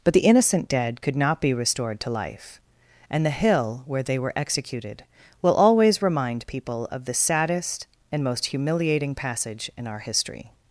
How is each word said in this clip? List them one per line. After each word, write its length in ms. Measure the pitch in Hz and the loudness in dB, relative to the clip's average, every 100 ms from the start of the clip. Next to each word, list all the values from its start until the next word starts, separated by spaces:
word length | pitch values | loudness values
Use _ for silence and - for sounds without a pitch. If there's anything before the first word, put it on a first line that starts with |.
But 120 | - | 6
the 60 | 180 | 6
innocent 480 | 196 240 240 180 - | 8 6 6 0 0
dead 340 | 131 120 117 | -2 -2 -4
could 140 | - 135 | -4 0
not 260 | 143 160 | 0 2
be 120 | 147 | 0
restored 460 | 123 117 - 117 104 | 0 -2 -2 -4 -4
to 80 | 123 | -4
life; 500 | 113 85 104 - - _ _ _ _ _ | -4 -6 -10 -20 -20 _ _ _ _ _
and 160 | 151 156 | -2 0
the 40 | |
hill 540 | 143 220 170 113 120 131 | 2 2 4 0 -6 -6
where 160 | 135 | -4
they 160 | 131 131 | -2 -2
were 160 | 131 - | -2 -4
executed, 680 | 143 - - 123 107 - - _ - _ | -4 -6 -6 -10 -10 -14 -20 _ -20 _
will 120 | 175 | 2
always 480 | - 208 226 220 202 | 6 6 8 4 4
remind 460 | 196 151 127 120 - | 0 0 -2 -4 -8
people 400 | 135 - 117 117 | -10 -6 -8 -6
of 160 | 131 | -8
the 80 | 127 | -6
saddest 760 | 123 - 156 160 175 175 - - _ _ | -2 0 0 0 -2 -4 -10 -14 _ _
and 120 | 151 | -2
most 240 | 135 120 - | -2 -2 -4
humiliating 680 | 135 143 165 165 151 143 | -4 -2 0 0 0 -2
passage 560 | 135 135 120 117 110 - - | -4 -6 -6 -8 -8 -12 -10
in 100 | 117 | -10
our 120 | 107 | -8
history." 520 | 113 107 - - - _ _ | -4 -4 -4 -12 -18 _ _